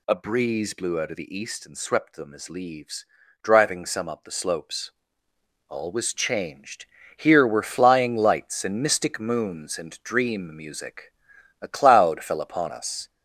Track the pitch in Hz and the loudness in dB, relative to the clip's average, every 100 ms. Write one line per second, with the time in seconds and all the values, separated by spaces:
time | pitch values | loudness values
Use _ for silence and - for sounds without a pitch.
0 | - 98 104 120 120 110 101 - 90 82 | -2 -2 0 -2 0 -2 -4 -6 -4 -4
1 | 78 82 - 95 113 - 76 76 - 113 | -4 -8 -12 -10 -10 -12 -14 -14 -4 -4
2 | - - 73 71 - 85 90 78 71 - | -4 -16 -16 -16 -14 -12 -10 -12 -14 -16
3 | _ _ _ _ - 110 104 90 82 98 | _ _ _ _ 6 6 6 0 -6 -6
4 | 85 76 - - 92 82 - - - _ | -6 -10 -10 -6 -2 -2 -4 -12 -12 _
5 | _ _ _ _ _ _ _ 69 82 110 | _ _ _ _ _ _ _ -10 -6 -6
6 | 113 - - 113 85 69 - - - _ | -6 -6 -4 -4 -6 -12 -20 -20 -20 _
7 | - _ 151 156 123 107 - - 123 131 | -20 _ 6 6 6 2 -2 4 6 6
8 | 123 113 107 80 _ - 95 104 147 - | 2 2 2 2 _ -8 -6 -4 -2 -2
9 | - - 110 120 104 82 76 - 82 - | -2 -4 -4 -2 -4 -8 -12 -12 -12 -16
10 | - 117 123 104 87 78 78 73 65 - | -4 -2 -2 -4 -8 -14 -14 -12 -14 -16
11 | - _ _ - _ _ - - 139 117 | -20 _ _ -20 _ _ -14 4 8 8
12 | 85 78 - 78 73 92 82 60 - - | 6 0 -6 -6 -6 -6 -6 -8 -10 -10
13 | - _ | -14 _